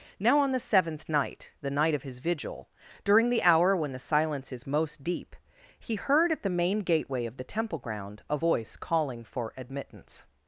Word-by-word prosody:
Now 245 +9 +5
on 280 -2 +2
the 260 - +1
seventh 165 -9 +2
night, 150 -3 -2
the 140 - -3
night 150 +3 +2
of 145 - -1
his 130 -3 -7
vigil, 165 +3 -4 0.3
during 220 +4 +5
the 240 -1 +1
hour 175 +3 +6
when 155 -6 -2
the 130 - -7
silence 150 0 +1
is 125 -1 -6
most 150 0 0
deep, 175 +4 -4 0.4
he 230 - -3
heard 305 +9 +3
at 320 - -2
the 200 - 0
main 180 +3 +1
gateway 155 - 0
of 115 +3 -8
the 130 - -6
temple 215 - -3
ground 105 -3 -7
a 150 - +1
voice 150 -7 +1
calling 140 -8 -2
for 115 0 -5
admittance. 135 +2 -7
155 Hz, 195 wpm, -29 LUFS, 135-190 Hz, 0.4 s, hour